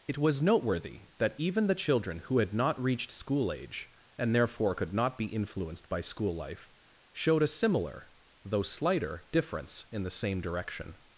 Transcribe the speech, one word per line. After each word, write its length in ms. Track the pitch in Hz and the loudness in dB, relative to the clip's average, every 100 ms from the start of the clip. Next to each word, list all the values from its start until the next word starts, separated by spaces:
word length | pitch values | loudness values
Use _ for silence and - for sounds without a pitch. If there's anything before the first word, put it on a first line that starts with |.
| - | -4
It 100 | 143 | 2
was 240 | 156 139 | 2 4
noteworthy 640 | 165 220 117 87 - 60 - - | 4 4 4 0 -2 -12 -18 0
that 160 | 110 - | 0 2
even 300 | 170 190 208 | 0 2 2
the 80 | |
children 440 | 190 - 127 95 82 | 2 4 2 2 -8
who 200 | - 127 | 2 2
had 140 | 98 | 4
not 280 | 107 135 139 | 2 0 2
reached 300 | 127 123 - | 0 0 -2
school 400 | - - 143 104 | -8 -2 0 0
age, 400 | 73 65 - - - - - | -2 -8 -12 -12 -20 -18 -4
and 160 | 120 | 2
therefore 420 | 120 117 - 107 | 4 4 2 0
could 200 | 90 82 | 2 -2
not 260 | 98 127 - | 0 0 -2
be 80 | 110 | -4
influenced 640 | 110 101 - 82 85 - | -2 -4 -4 -6 -6 -6
by 120 | 90 | -4
school 340 | - - 104 | -4 -2 -2
life, 360 | 82 69 80 - - - - - | -2 -6 -10 -14 -20 -20 -20 -16
showed 300 | - - 160 | -2 2 4
a 40 | 151 | 4
similar, 640 | - 226 160 80 - - - - - | 2 2 2 0 -8 -16 -20 -20 -18
though 180 | 98 104 | -2 0
slighter, 640 | 101 - 160 185 87 85 - | 0 0 0 2 -2 -6 0
difference 560 | 165 - 78 - - - | 0 0 -6 -4 -8 -6
in 140 | 107 | -4
the 60 | 92 | -4
same 300 | - 101 95 | -2 -2 -2
direction. 560 | 87 87 87 - - 90 - | -2 -4 -6 -10 -12 -14 -20